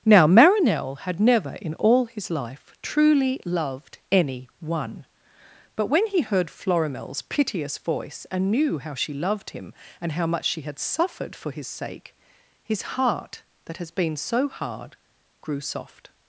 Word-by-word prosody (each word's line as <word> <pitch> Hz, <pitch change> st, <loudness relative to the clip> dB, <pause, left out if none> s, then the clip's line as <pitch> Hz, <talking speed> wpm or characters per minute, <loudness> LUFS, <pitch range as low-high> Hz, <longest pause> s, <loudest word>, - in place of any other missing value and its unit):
Now 210 Hz, -7 st, +10 dB
Marinell 235 Hz, -, +7 dB
had 180 Hz, -1 st, -5 dB
never 230 Hz, -1 st, +4 dB
in 160 Hz, -5 st, -5 dB
all 245 Hz, +6 st, +5 dB
his 220 Hz, -6 st, -8 dB
life 135 Hz, -4 st, -6 dB
truly 290 Hz, -3 st, +3 dB
loved 160 Hz, -6 st, -4 dB
any 130 Hz, -9 st, +2 dB
one. 165 Hz, -1 st, -5 dB, 0.7 s
But 215 Hz, -1 st, 0 dB
when 330 Hz, -, +3 dB
he 390 Hz, -5 st, +2 dB
heard 185 Hz, -, 0 dB
Florimell's 150 Hz, -6 st, -2 dB
piteous 180 Hz, -, -2 dB
voice, 165 Hz, -, -5 dB
and 185 Hz, +1 st, 0 dB
knew 270 Hz, -, +1 dB
how 150 Hz, +1 st, -9 dB
she 145 Hz, +3 st, -2 dB
loved 190 Hz, +8 st, -3 dB
him, -, -, -12 dB, 0.3 s
and 170 Hz, -3 st, -4 dB
how 170 Hz, 0 st, -1 dB
much 170 Hz, 0 st, -2 dB
she 160 Hz, -, 0 dB
had 145 Hz, 0 st, -9 dB
suffered 340 Hz, +3 st, -2 dB
for -, -, -7 dB
his -, -, -9 dB
sake, -, -, -9 dB, 0.5 s
his 215 Hz, -3 st, -2 dB
heart, 250 Hz, -, -2 dB, 0.2 s
that 165 Hz, -, -9 dB
has 175 Hz, -3 st, -8 dB
been 165 Hz, -5 st, -1 dB
so 240 Hz, -, 0 dB
hard, -, -, -9 dB, 0.5 s
grew 145 Hz, -2 st, -5 dB
soft. 140 Hz, -, -9 dB
180 Hz, 160 wpm, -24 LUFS, 155-240 Hz, 0.7 s, Now